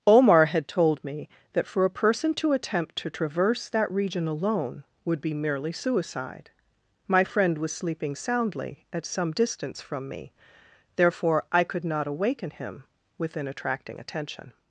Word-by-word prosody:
Omar 205 Hz, -8 st, +10 dB
had 155 Hz, -2 st, -1 dB
told 155 Hz, -5 st, +2 dB
me 145 Hz, +1 st, -8 dB, 0.2 s
that -, -, 0 dB
for 185 Hz, -1 st, +2 dB
a -, -, +3 dB
person 225 Hz, -, +2 dB
to 310 Hz, -2 st, +2 dB
attempt 190 Hz, -, -2 dB
to 165 Hz, -, -3 dB
traverse 175 Hz, +10 st, 0 dB
that 220 Hz, -4 st, +1 dB
region 190 Hz, -3 st, -1 dB
alone 170 Hz, 0 st, -2 dB, 0.2 s
would 165 Hz, -4 st, -1 dB
be 160 Hz, +1 st, -2 dB
merely 150 Hz, 0 st, -2 dB
suicide. 255 Hz, +9 st, -4 dB, 0.6 s
My 185 Hz, -1 st, +6 dB
friend 190 Hz, -4 st, +2 dB
was 160 Hz, 0 st, -3 dB
sleeping 155 Hz, -3 st, -4 dB
soundly 230 Hz, -5 st, -3 dB
at 170 Hz, -2 st, -5 dB
some 175 Hz, -3 st, -2 dB
distance 230 Hz, +8 st, -2 dB
from 135 Hz, -3 st, -7 dB
me, -, -, -11 dB, 0.6 s
therefore 170 Hz, -2 st, +3 dB
I 175 Hz, 0 st, +6 dB
could 175 Hz, 0 st, -5 dB
not 155 Hz, -3 st, -1 dB
awaken 190 Hz, -, -2 dB
him 135 Hz, -, -11 dB, 0.3 s
within 160 Hz, -3 st, -4 dB
attracting 135 Hz, -1 st, -5 dB
attention. -, -, -9 dB
170 Hz, 155 wpm, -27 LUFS, 155-200 Hz, 0.6 s, Omar